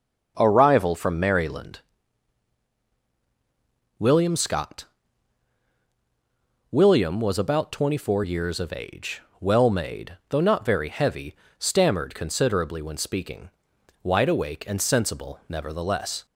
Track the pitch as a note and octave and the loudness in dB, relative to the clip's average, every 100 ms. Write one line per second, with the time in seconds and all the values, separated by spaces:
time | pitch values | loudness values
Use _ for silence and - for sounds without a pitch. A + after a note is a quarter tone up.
0 | _ _ _ - A2 G#2 C#3+ C3+ F2+ E2 | _ _ _ 2 4 8 6 6 2 -2
1 | F#2+ E2 F#2+ F#2+ D#2 - - - _ _ | -2 0 2 2 0 -6 -14 -20 _ _
2 | _ _ _ _ _ _ _ _ _ _ | _ _ _ _ _ _ _ _ _ _
3 | _ _ _ _ _ _ _ _ _ _ | _ _ _ _ _ _ _ _ _ _
4 | A2 D#3 F3 E3 - D2+ - - - _ | 4 4 4 -2 -2 -4 -4 -14 -20 _
5 | _ _ _ _ _ _ _ _ _ _ | _ _ _ _ _ _ _ _ _ _
6 | _ _ _ _ _ _ _ B2 G3+ D#3+ | _ _ _ _ _ _ _ 4 6 6
7 | E2+ G2 A2 G2 G2 D3+ - - C#3+ D3 | 2 0 0 0 0 0 -2 -2 -2 0
8 | - G2+ F#2+ F2 F2 F2 F2 B1 A1 - | 0 0 0 -2 -2 -4 -6 -8 -12 -12
9 | - - _ _ G2 A2 B2 F#2+ C2+ G#1+ | -12 -12 _ _ 2 4 4 2 -4 -10
10 | - - _ C#3 F#3 G#3+ A2+ F#2+ D2+ - | -14 -18 _ 0 2 0 0 -2 -2 -2
11 | C#3 - C#2+ _ _ _ - G3 F3+ F#2 | -2 -2 -14 _ _ _ 0 2 4 2
12 | C#2+ - D#2+ - C3 F#2+ D#2+ E2 D2+ D2+ | -6 -8 -8 0 0 0 -2 -6 -8 -8
13 | - G2+ E2+ G#1+ - _ _ _ _ _ | -6 -6 -6 -14 -16 _ _ _ _ _
14 | F2+ F#2+ C#3 D3+ D2+ - - G2+ - B2 | -2 0 2 0 -4 -8 -6 -4 0 0
15 | G#2+ D2 C2+ C#2+ _ D#2+ D2 D#2+ F2 F#2+ | 0 -6 -10 -14 _ -8 -6 -6 -4 -4
16 | - - - | -4 -12 -12